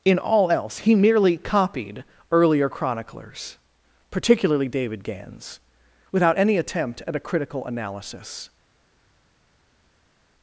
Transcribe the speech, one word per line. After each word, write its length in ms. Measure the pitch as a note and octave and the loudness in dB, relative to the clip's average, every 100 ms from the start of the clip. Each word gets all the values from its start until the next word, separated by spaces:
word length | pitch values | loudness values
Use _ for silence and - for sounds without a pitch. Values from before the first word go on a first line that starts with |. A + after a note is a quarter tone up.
In 140 | F#3+ F#3 | 4 2
all 340 | - A3 F3+ | 2 2 4
else 280 | D#3 G#2+ - | 2 0 -2
he 160 | A3 | 2
merely 420 | A3 G#3 A3 F#3+ E3 | 6 6 6 4 2
copied 640 | - G#3 F#3 C#3 G#2 G#2+ - _ _ | 0 0 0 -2 -10 -12 -18 _ _
earlier 380 | E3+ E3+ D3 C#3 | 4 4 4 0
chroniclers, 880 | - C#3+ A2+ A2+ A2+ G#2+ - - - _ _ _ _ _ | -2 -4 -4 -8 -16 -16 -16 -16 -18 _ _ _ _ _
particularly 580 | F#3+ - A#3 F3+ D3 C3+ | -6 2 4 4 0 0
David 360 | C3 B2 G#2+ | -2 -4 -6
Gans, 560 | G2+ F#2+ G#2 G#2+ - - _ _ _ _ _ | -10 -12 -14 -16 -18 -20 _ _ _ _ _
without 240 | F#3+ E3+ E3 | 0 2 2
any 220 | G3+ G3 | 2 2
attempt 420 | D#3 F3+ B2+ A#2 - | -2 -4 -4 -6 -8
at 100 | C#3+ | -8
a 40 | |
critical 440 | - E3+ C#3 C#3 | -4 -4 -4 -8
analysis. 880 | B2 A#2+ G#2 G2+ - - G2+ - - _ _ _ _ _ _ _ _ _ _ _ _ _ _ _ _ _ _ _ | -8 -8 -8 -10 -14 -16 -16 -16 -18 _ _ _ _ _ _ _ _ _ _ _ _ _ _ _ _ _ _ _